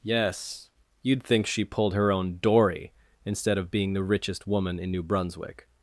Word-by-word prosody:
"Yes; 115 +1 -1 0.3
you'd 130 -1 +1
think 115 -4 +3
she 105 0 0
pulled 105 0 0
her 100 0 +3
own 95 -2 -2
dory 110 -2 +4 0.3
instead 105 0 0
of 90 -2 -4
being 100 -2 0
the 95 0 -1
richest 100 -2 -2
woman 95 -3 -1
in 90 +1 -5
New 90 -1 -3
Brunswick." 90 -6 -4
100 Hz, 175 wpm, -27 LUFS, 95-105 Hz, 0.3 s, dory